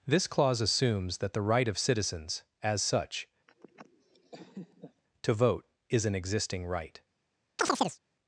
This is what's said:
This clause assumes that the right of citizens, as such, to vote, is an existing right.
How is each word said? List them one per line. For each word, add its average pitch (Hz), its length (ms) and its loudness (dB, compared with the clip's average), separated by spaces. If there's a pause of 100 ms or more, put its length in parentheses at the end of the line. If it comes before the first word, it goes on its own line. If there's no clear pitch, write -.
This 156 180 4
clause 131 360 2
assumes 101 580 0
that 101 140 -4
the 107 100 0
right 117 240 4
of 101 100 -2
citizens, 98 680 -2 (200)
as 107 180 0
such, - 460 -2 (1900)
to 127 100 2
vote, 110 340 2 (240)
is 117 140 2
an 104 100 0
existing 95 520 -4
right. 87 340 -8 (1300)